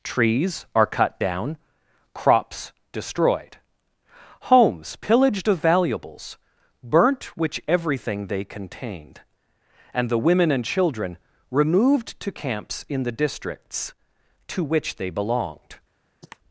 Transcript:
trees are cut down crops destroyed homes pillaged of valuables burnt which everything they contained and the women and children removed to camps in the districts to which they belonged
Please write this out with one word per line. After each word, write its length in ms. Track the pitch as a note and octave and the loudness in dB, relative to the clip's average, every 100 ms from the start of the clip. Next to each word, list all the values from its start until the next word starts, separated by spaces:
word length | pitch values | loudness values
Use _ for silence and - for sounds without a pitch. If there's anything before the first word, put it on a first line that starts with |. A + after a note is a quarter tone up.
trees 600 | - - A#2 A#2 F#3 - - | -4 0 2 2 -2 -4 0
are 120 | A2+ G#2+ | 2 2
cut 340 | - G#2+ _ | 4 0 _
down 380 | G2 F2+ A#2 D#3 _ _ _ _ _ | -2 -2 -6 -8 _ _ _ _ _
crops 600 | - - A#2 - - - _ _ | 0 4 4 2 -14 -16 _ _
destroyed 680 | A2 - - D#3 E2+ - - _ _ _ _ _ - - - | -10 -6 0 0 0 -6 -20 _ _ _ _ _ -20 -20 -20
homes 520 | - B3+ F#3+ F2 - - | 4 6 6 2 -12 -12
pillaged 500 | - A#3 C4+ G3+ G#3+ | 0 4 4 2 -2
of 120 | F3+ | 0
valuables 800 | D#3+ F3+ F3 G2+ D#2+ D2+ - - _ _ _ _ | 2 2 0 -4 -6 -14 -16 -18 _ _ _ _
burnt 540 | A#2+ D3+ A#3+ C4+ - - | 2 4 4 2 -8 -4
which 240 | D#3+ - - | -4 -4 -2
everything 600 | F3 E3 C3+ - G#2 G2 | 0 0 -4 -4 -6 -4
they 180 | G2 | -4
contained 760 | G2+ G#2+ F#2+ - B2 F2+ C#2+ - _ _ _ _ _ _ _ | -6 -10 -12 -10 -10 -10 -14 -20 _ _ _ _ _ _ _
and 160 | - A#2+ | -4 0
the 100 | A#2 | 0
women 320 | C#3 F3+ E3+ | 2 4 2
and 120 | C3 | 0
children 540 | A2+ - F3 A2+ F#2 F2 _ _ _ | -2 0 0 -2 -6 -8 _ _ _
removed 680 | C3 D3+ F3 B3+ C#4 A3+ - | 0 2 4 4 2 -2 -10
to 100 | G3+ | -10
camps 540 | - C#3 G#2+ - - - | -8 -6 -6 -8 -14 -6
in 140 | C3+ | -4
the 80 | A#2+ | -4
districts 840 | A#2 D3 - F#2 D2+ _ - - - _ _ _ _ - | -2 -4 -2 -8 -10 _ -12 -12 -14 _ _ _ _ -8
to 160 | - | -4
which 320 | D3 C3 - | 0 0 -2
they 140 | - F#2+ | -6 -4
belonged 720 | E2+ G#2 B2 F2 D2+ _ - _ _ _ _ - - _ | -2 -2 -2 -4 -10 _ -20 _ _ _ _ -20 -20 _